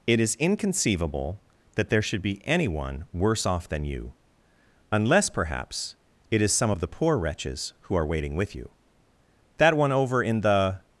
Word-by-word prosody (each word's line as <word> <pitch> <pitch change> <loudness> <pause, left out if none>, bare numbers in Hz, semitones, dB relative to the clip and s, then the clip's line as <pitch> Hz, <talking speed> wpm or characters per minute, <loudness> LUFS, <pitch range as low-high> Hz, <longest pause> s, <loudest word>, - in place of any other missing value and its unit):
It 115 0 +5
is 115 0 +2
inconceivable 110 - 0 0.3
that - - -1
there 110 - +4
should 105 -1 -3
be 100 +1 -4
anyone 80 - -1
worse 105 +4 +1
off 90 +1 -2
than 75 -1 -4
you, 65 -3 -8 0.8
unless 115 - +5
perhaps 75 -9 -5 0.4
it 110 - +3
is 105 -1 +3
some 120 -4 +4
of 100 - 0
the 90 - -3
poor 155 - +1
wretches 75 - -5
who - - -4
are 80 -4 +1
waiting 75 -2 -4
with 100 +2 -3
you. - - -13 0.9
That 155 +1 +7
one 145 -2 +3
over 130 -2 +2
in 110 -1 -1
the 95 -2 +2
105 Hz, 170 wpm, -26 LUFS, 85-120 Hz, 0.9 s, That